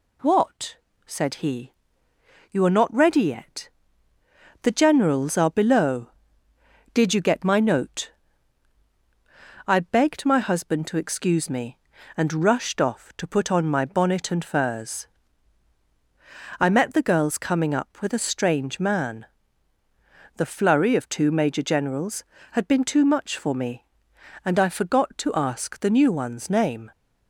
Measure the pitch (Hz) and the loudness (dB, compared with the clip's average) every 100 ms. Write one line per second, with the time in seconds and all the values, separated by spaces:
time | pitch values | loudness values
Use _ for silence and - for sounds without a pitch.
0 | _ _ 277 359 - _ - - _ _ | _ _ 2 2 2 _ -16 -16 _ _
1 | - - 143 - 156 123 120 _ _ _ | -16 -4 -4 -2 -6 -6 -12 _ _ _
2 | _ _ _ _ _ 196 185 196 233 220 | _ _ _ _ _ 0 2 4 2 4
3 | 330 320 175 120 - - - _ _ _ | 4 4 0 -4 -12 -18 -18 _ _ _
4 | _ _ _ _ - _ 240 - 311 294 | _ _ _ _ -20 _ -2 4 4 6
5 | 180 139 143 - 160 214 214 254 147 127 | 4 2 0 0 2 2 4 4 2 -2
6 | 117 _ _ _ _ _ _ _ _ - | -8 _ _ _ _ _ _ _ _ 0
7 | 220 208 180 - 185 202 220 147 - - | 2 2 0 0 2 2 2 0 -2 -10
8 | - _ _ _ _ _ _ _ _ _ | -14 _ _ _ _ _ _ _ _ _
9 | _ _ _ _ - - - 190 175 226 | _ _ _ _ -20 -14 0 0 2 2
10 | 302 - 269 269 208 175 - 156 156 165 | 2 0 0 0 0 -4 -2 -4 -2 -6
11 | - - 190 170 - 127 120 - _ _ | -6 -4 0 0 0 -6 -6 -12 _ _
12 | - - 160 156 185 240 - - 135 110 | -12 -2 -2 2 2 0 -2 -2 -2 -2
13 | - - 170 202 196 180 160 139 135 180 | -20 -16 -4 -4 0 -2 0 -2 -2 0
14 | 185 185 - 175 - 147 131 113 110 - | 0 -2 -4 -6 -2 -2 -2 -4 -10 -14
15 | - _ _ _ _ _ _ _ _ _ | -14 _ _ _ _ _ _ _ _ _
16 | _ _ - - - - 180 214 - 311 | _ _ -20 -20 -18 -2 2 4 2 0
17 | - 165 151 - - 175 156 143 - - | 2 2 0 -4 -4 -2 0 -2 -6 -10
18 | 202 233 - - 190 151 131 - 190 202 | -6 -4 -6 -2 0 0 -4 -4 -2 -2
19 | 127 110 - _ _ _ _ _ _ _ | -4 -8 -18 _ _ _ _ _ _ _
20 | _ _ - - 165 - 190 147 202 214 | _ _ -20 -8 -8 0 2 4 2 0
21 | - - 151 139 151 147 135 151 143 135 | -2 -2 0 2 0 -2 -2 -2 -2 -6
22 | 185 - _ _ - - 196 269 262 294 | -6 -10 _ _ -6 -6 0 0 2 2
23 | 285 294 - - 147 131 123 123 _ _ | 2 0 -4 -6 -4 -4 -6 -8 _ _
24 | _ _ - - 190 185 190 - 190 262 | _ _ -20 -10 -2 0 0 -2 0 0
25 | - - - - 135 120 - - 202 233 | 0 -4 -4 -2 -4 -6 -12 -4 0 2
26 | 285 160 123 120 - 208 196 113 110 _ | 2 0 -6 -8 -2 0 0 -4 -14 _
27 | _ _ | _ _